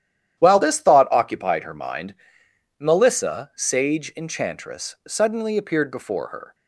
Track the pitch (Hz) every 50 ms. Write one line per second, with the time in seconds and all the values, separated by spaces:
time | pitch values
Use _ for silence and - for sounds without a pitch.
0 | _ _ _ _ _ _ _ _ 160 180 196 202 - 311 294 - _ 196 156 139
1 | 131 - 127 120 117 - 110 - - 92 85 80 80 80 78 76 65 64 64 71
2 | 85 98 98 _ _ _ _ _ _ _ _ _ _ _ _ _ 143 151 165 185
3 | 240 254 - - - 80 76 98 139 _ _ - - - - 127 135 143 151 160
4 | 143 - _ - 165 160 - - 127 92 80 - - - 65 76 - - - _
5 | _ - - - 214 226 214 226 220 220 214 208 202 - 165 156 147 135 123 123
6 | - - 101 82 60 - - 50 - - _ _ _